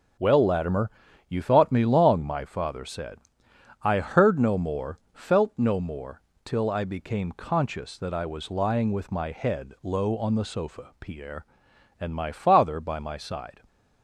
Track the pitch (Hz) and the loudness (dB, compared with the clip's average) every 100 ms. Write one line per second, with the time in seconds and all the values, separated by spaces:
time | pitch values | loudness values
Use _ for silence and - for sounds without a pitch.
0 | _ _ 95 143 104 85 82 92 113 _ | _ _ 4 6 4 2 0 0 -2 _
1 | _ _ _ 90 - 131 156 123 113 139 | _ _ _ -6 4 6 6 4 4 6
2 | 170 95 73 71 71 - 80 65 65 - | 6 4 0 -6 -8 -6 -6 -6 -12 -10
3 | 65 - _ _ _ _ _ - 104 101 | -12 -12 _ _ _ _ _ -4 0 0
4 | 82 175 208 165 117 98 82 73 67 90 | 2 4 6 4 2 2 -2 -4 -6 -12
5 | _ _ - 185 214 - 117 98 87 71 | _ _ 2 2 2 0 0 0 -4 -8
6 | 65 - _ _ - 113 110 101 98 95 | -10 -16 _ _ -6 -2 0 -2 -4 -8
7 | - 110 90 - - 170 139 - - - | -6 -4 -4 -8 -4 -2 -2 -6 -12 -10
8 | 92 87 85 78 - 92 101 117 110 101 | -6 -6 -6 -8 -8 -2 0 0 0 -2
9 | - 87 80 80 123 78 67 - 95 95 | -4 -6 -6 -4 -4 -4 -8 -12 -4 -2
10 | 101 110 110 110 101 - 78 - - _ | -2 -2 -2 -2 -2 -6 -8 -12 -20 _
11 | - 78 71 73 - _ _ _ _ _ | -14 -12 -12 -14 -14 _ _ _ _ _
12 | 85 82 78 76 - 185 85 78 85 78 | -8 -6 -6 -2 4 6 4 -2 -6 -8
13 | 76 76 - 82 58 _ _ _ _ _ | -8 -12 -10 -10 -12 _ _ _ _ _